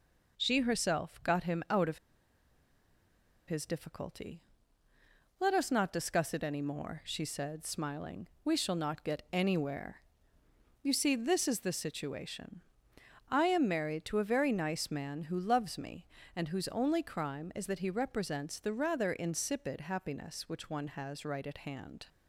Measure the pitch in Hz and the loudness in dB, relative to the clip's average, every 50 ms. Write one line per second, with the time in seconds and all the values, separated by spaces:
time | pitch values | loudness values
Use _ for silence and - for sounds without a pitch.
0 | _ _ _ _ _ _ _ - - 233 247 277 247 240 208 - - 185 165 151 | _ _ _ _ _ _ _ -2 2 4 4 4 4 4 2 2 2 2 2 2
1 | 175 160 - - - - 170 180 170 175 170 170 - _ 214 202 175 160 156 - | 0 -4 -10 -4 2 2 2 4 4 0 -2 -2 0 _ 4 4 4 4 0 -6
2 | _ _ _ _ _ _ _ _ _ _ _ _ _ _ _ _ _ _ _ _ | _ _ _ _ _ _ _ _ _ _ _ _ _ _ _ _ _ _ _ _
3 | _ _ _ _ _ _ _ _ _ - 170 151 - - 170 151 - 156 - - | _ _ _ _ _ _ _ _ _ -4 -4 -4 -2 -4 -4 -6 -6 -14 -10 -8
4 | - - - - - - - 170 _ _ - _ _ _ _ _ _ _ _ _ | -10 -10 -8 -10 -12 -12 -12 -14 _ _ -20 _ _ _ _ _ _ _ _ _
5 | _ _ - _ _ _ _ _ 370 392 381 370 285 - 269 226 196 180 - 170 | _ _ -20 _ _ _ _ _ 2 4 4 4 4 4 4 4 4 2 0 -2
6 | - - - 175 156 - - 160 - 151 147 143 143 143 143 147 - - 165 156 | -2 2 2 2 2 4 -2 -2 -2 -2 -2 -2 -2 -2 -2 -4 -6 -6 -8 -10
7 | - - - - 156 - - - 143 147 156 156 - - - - 156 143 143 151 | -8 -8 -4 -4 -4 -4 -2 -4 -4 -4 -6 -8 -8 -6 -4 -2 -2 -2 -2 -6
8 | 170 - - 98 175 - - _ _ 294 320 294 - - 180 170 156 147 156 - | -6 -8 -8 -10 -12 -14 -18 _ _ 0 2 2 2 0 0 0 0 -2 -2 -2
9 | _ 151 151 - - _ - 180 185 196 190 165 143 139 139 - - - - - | _ -2 -2 -2 -4 _ 2 4 4 6 4 4 2 0 -2 -4 -8 -10 -12 -14
10 | - _ _ _ _ _ _ _ _ _ _ _ _ _ _ _ - 277 262 - | -20 _ _ _ _ _ _ _ _ _ _ _ _ _ _ _ 0 2 2 4
11 | - 294 277 233 226 269 370 - - 302 240 - - 185 165 - - 156 - - | 4 4 4 4 4 4 4 4 4 2 0 0 0 -2 -2 -2 -4 -4 -4 -4
12 | - 143 123 - - - - - - - - 175 _ _ _ _ _ _ _ - | -6 -4 -4 -6 -6 -8 -10 -10 -12 -14 -16 -18 _ _ _ _ _ _ _ -20
13 | - - - - _ - - 277 320 359 370 349 285 202 170 160 156 151 156 160 | -20 -20 -20 -20 _ 0 2 4 4 6 6 6 6 4 4 2 2 0 -2 -2
14 | - - 214 208 208 202 240 262 294 285 226 190 160 156 160 - - - 156 143 | -4 0 0 0 2 4 4 4 4 4 2 2 2 0 0 -2 -2 -2 -2 -4
15 | 139 139 147 151 156 151 180 180 180 208 240 247 220 165 - - - - - 180 | -2 -4 -6 -6 -4 -2 -2 -2 2 4 4 4 4 0 -8 -8 -8 -8 -10 -12
16 | - _ - - - - - 180 170 156 175 190 - - - 214 254 285 320 339 | -16 _ -20 -20 -20 -10 -4 -4 -2 -2 -2 -2 -2 -2 0 0 2 2 2 0
17 | - - - 180 156 143 139 143 160 180 - - 190 - 196 - 185 190 180 226 | 0 -2 -4 -4 -2 -2 -4 -6 -8 -6 -6 -6 -4 -4 -4 -2 -2 -2 0 0
18 | 262 269 - 214 185 - 156 143 143 151 - - - 214 214 233 294 330 339 269 | -2 0 0 -4 -2 0 -2 -2 -2 -4 -8 -4 -4 -2 0 0 0 0 2 2
19 | 214 180 - - 175 170 165 - - - 285 277 - 139 131 - 147 160 190 185 | 2 0 2 0 0 -2 0 0 0 -2 -2 -2 -2 -6 -6 -6 -4 -4 -4 -4
20 | _ 160 147 - - 160 - - - - 160 - - - 156 147 147 147 - 143 | _ -4 -6 -6 -8 -10 -10 -10 -8 -8 -8 -8 -6 -6 -4 -4 -4 -4 -6 -6
21 | 139 139 143 - - 151 143 139 135 143 143 - - 147 139 127 - - - - | -6 -6 -8 -8 -6 -4 -4 -4 -4 -8 -10 -8 -8 -8 -8 -8 -10 -12 -14 -14
22 | - - _ _ _ | -16 -18 _ _ _